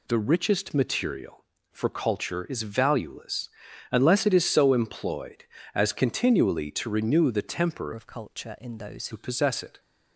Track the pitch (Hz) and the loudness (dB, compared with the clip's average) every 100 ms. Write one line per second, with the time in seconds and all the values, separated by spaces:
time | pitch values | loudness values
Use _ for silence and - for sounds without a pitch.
0 | - 117 107 175 - 202 - 143 127 - | 0 -2 2 0 2 -2 0 0 0 -2
1 | 80 69 64 - _ _ _ - 117 - | -4 -6 -12 -18 _ _ _ -4 -4 0
2 | 117 101 - 90 90 123 110 101 135 143 | -2 -2 -4 -6 -4 -6 -4 0 2 2
3 | 82 - - - - _ - - - 127 | -2 -10 -8 -8 -8 _ -20 -20 -2 4
4 | 139 196 214 180 - 151 139 123 113 - | 6 4 4 4 4 4 6 4 0 -4
5 | 95 76 65 - - - - 104 104 - | -4 -4 -8 -14 -20 -20 -8 0 0 2
6 | 123 - 247 220 107 82 76 - 117 107 | -2 2 4 4 4 2 -4 -6 -2 -2
7 | 110 156 151 107 - - 175 - 73 - | 2 2 2 0 -4 -2 -4 -2 -8 -8
8 | - 123 107 - 117 - 123 113 104 110 | -12 -14 -12 -12 -12 -12 -12 -10 -12 -10
9 | - 107 - 123 143 - - - _ _ | -10 -8 -6 -2 -2 -2 -10 -20 _ _
10 | _ | _